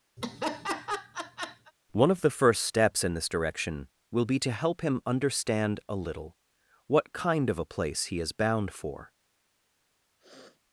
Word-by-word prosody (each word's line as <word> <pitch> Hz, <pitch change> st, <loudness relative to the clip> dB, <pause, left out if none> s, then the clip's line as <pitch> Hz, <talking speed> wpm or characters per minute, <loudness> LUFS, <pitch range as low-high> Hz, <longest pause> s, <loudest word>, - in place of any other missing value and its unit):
One -, -, +6 dB
of 190 Hz, -2 st, +3 dB
the 155 Hz, -, +5 dB
first 120 Hz, -7 st, +5 dB
steps 110 Hz, -2 st, +4 dB
in 90 Hz, -3 st, 0 dB
this 80 Hz, -1 st, -1 dB
direction 80 Hz, -2 st, -3 dB, 0.2 s
will 120 Hz, +1 st, +3 dB
be 130 Hz, +4 st, +1 dB
to 130 Hz, -, 0 dB
help 165 Hz, +10 st, -1 dB
him 135 Hz, -6 st, 0 dB
understand 120 Hz, -5 st, +1 dB
a 105 Hz, -, -5 dB
little 90 Hz, -3 st, -8 dB, 0.5 s
what -, -, +3 dB
kind 160 Hz, -8 st, +1 dB
of 100 Hz, -5 st, 0 dB
a 85 Hz, -, -2 dB
place -, -, -2 dB
he 85 Hz, -, -4 dB
is 80 Hz, 0 st, -2 dB
bound 110 Hz, -3 st, 0 dB
for. -, -, -10 dB
110 Hz, 140 wpm, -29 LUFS, 95-135 Hz, 0.5 s, One